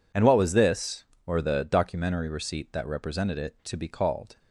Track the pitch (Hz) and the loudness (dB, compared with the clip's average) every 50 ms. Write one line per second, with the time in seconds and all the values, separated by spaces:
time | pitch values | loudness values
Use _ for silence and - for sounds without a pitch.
0 | _ _ _ 101 107 131 135 107 95 82 87 113 110 87 85 - - - - - | _ _ _ 4 6 6 6 6 4 4 4 4 6 6 4 0 -6 -10 -12 -14
1 | _ _ _ _ _ - 85 82 76 78 73 69 69 76 - 90 85 - - 87 | _ _ _ _ _ -4 -2 -2 0 0 -2 -2 -2 2 2 0 0 0 -4 -4
2 | 85 90 90 87 82 78 78 76 - - - 78 69 _ - 80 60 67 76 73 | -4 -2 -2 -4 -4 -6 -6 -8 -8 -6 -8 -8 -8 _ -8 -8 -6 -6 -8 -6
3 | - 80 76 92 98 98 82 73 73 78 _ _ _ - - 80 82 82 - - | -6 -6 -4 -4 -4 -4 -4 -4 -6 -8 _ _ _ -10 -8 -8 -8 -10 -4 -2
4 | 98 85 - - - - - _ _ _ | -2 -2 -2 -4 -10 -16 -20 _ _ _